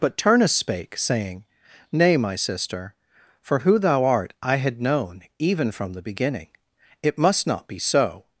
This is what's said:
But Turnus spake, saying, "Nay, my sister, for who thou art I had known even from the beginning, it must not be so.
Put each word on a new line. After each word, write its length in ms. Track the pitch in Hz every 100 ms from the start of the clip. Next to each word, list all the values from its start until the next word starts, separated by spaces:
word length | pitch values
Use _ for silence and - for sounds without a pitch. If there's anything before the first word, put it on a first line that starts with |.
But 160 | 139 -
Turnus 340 | 208 240 202
spake, 460 | - - 92 82 -
saying, 480 | - 120 98 92 - _ _ - _
"Nay, 260 | 151 175 160
my 180 | 107
sister, 600 | 92 - 95 - 92 92 _ _ _ _ _
for 200 | - 139
who 180 | 170 220
thou 260 | 190 139
art 300 | 131 120 90 -
I 140 | 127
had 260 | 135 135 120
known 400 | 123 147 95 92 - _
even 340 | 160 185 120
from 220 | - 98
the 80 | 92
beginning, 460 | 98 101 131 117 76 _ _ _ _ _
it 160 | 151 151
must 260 | 165 202
not 220 | - 95 -
be 100 | 90
so. 480 | - 143 107 85 _ _